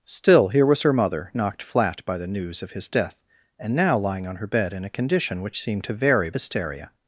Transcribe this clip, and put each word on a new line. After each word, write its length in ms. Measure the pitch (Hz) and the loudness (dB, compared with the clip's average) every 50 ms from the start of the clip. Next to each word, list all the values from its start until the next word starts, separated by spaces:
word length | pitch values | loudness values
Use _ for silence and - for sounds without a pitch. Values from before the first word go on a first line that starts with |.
| _ | _
Still, 420 | - - - - - 185 147 101 | -4 -4 2 6 8 8 8 6
here 180 | 92 107 143 139 | 6 4 4 6
was 160 | 139 147 - | 6 4 4
her 120 | - 151 135 | 4 2 4
mother, 360 | 127 104 90 90 78 78 - - | 4 2 2 0 -4 -6 -6 -4
knocked 280 | 120 107 101 - - | -2 -2 -2 -2 -6
flat 420 | - - - 123 110 92 85 - - | -18 -2 0 2 2 2 -2 -6 -6
by 120 | - 92 | -6 -6
the 100 | 87 87 | -4 -4
news 360 | 90 101 101 92 87 85 - 95 | -6 -6 -6 -6 -6 -6 -8 -10
of 80 | 90 | -8
his 160 | - 101 - | -8 -10 -8
death, 340 | - - 123 92 - - _ _ _ _ _ _ _ _ _ | -2 0 -2 -2 -2 -8 _ _ _ _ _ _ _ _ _
and 160 | - 107 120 | -6 -2 0
now 240 | 151 185 185 139 107 | 2 2 2 2 2
lying 260 | 98 98 95 95 92 | 0 -2 -2 -4 -6
on 120 | 92 92 | -8 -8
her 100 | 92 113 | -8 -6
bed 260 | 98 - 117 101 90 98 | -2 0 0 0 0 -4
in 100 | 95 92 | -6 -8
a 60 | 98 | -8
condition 540 | - - 127 135 185 180 - - 95 90 92 | -4 -4 -2 0 0 -2 -2 -2 -6 -6 -6
which 180 | 107 - - | -6 -6 -6
seemed 220 | - 120 107 101 - | -4 -4 -4 -4 -4
to 100 | - 110 | -6 -4
vary 380 | 110 135 143 135 107 87 82 | 0 2 2 4 2 2 0
hysteria. 600 | - 82 - - - 110 87 76 71 69 80 - _ _ _ | -4 -4 -4 -2 -4 -4 -4 -4 -8 -10 -14 -18 _ _ _